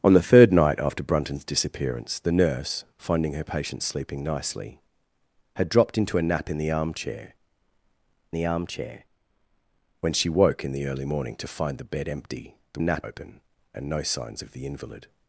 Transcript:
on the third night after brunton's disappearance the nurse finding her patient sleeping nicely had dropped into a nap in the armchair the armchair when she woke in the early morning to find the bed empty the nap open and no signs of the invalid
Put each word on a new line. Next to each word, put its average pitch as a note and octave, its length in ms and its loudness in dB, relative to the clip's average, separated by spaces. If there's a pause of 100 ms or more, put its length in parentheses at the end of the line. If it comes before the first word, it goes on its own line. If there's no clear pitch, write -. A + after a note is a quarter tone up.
on G2 100 8
the F2+ 100 8
third B2 280 10
night D#2+ 280 6
after D2 240 -2
brunton's C#2+ 420 -2
disappearance B1+ 720 -4
the - 140 -2
nurse E2 540 0 (120)
finding E2 360 -2
her D2+ 100 -6
patient - 400 -6
sleeping C#2 400 -6
nicely C#2 580 -6 (720)
had F#2 120 0
dropped - 300 2
into G#2 200 0
a E2 60 2
nap E2 260 -2
in D#2 80 -4
the D#2 140 -2
armchair D#2 640 -6 (960)
the E2 140 -2
armchair E2+ 600 -4 (960)
when E2 120 0
she - 160 -2
woke E2 360 4
in C#2 80 -4
the C#2 160 -4
early C2+ 180 -6
morning C#2 300 -4
to - 100 -12
find C#2+ 320 -6
the B1+ 60 -12
bed C#2+ 240 -6
empty - 480 -10 (160)
the - 80 -12
nap E2+ 260 -2
open - 360 -16 (340)
and C2+ 160 -8
no D2+ 140 -4
signs A1+ 400 -8
of A1 80 -20
the B1+ 120 -12
invalid A#1+ 440 -12 (200)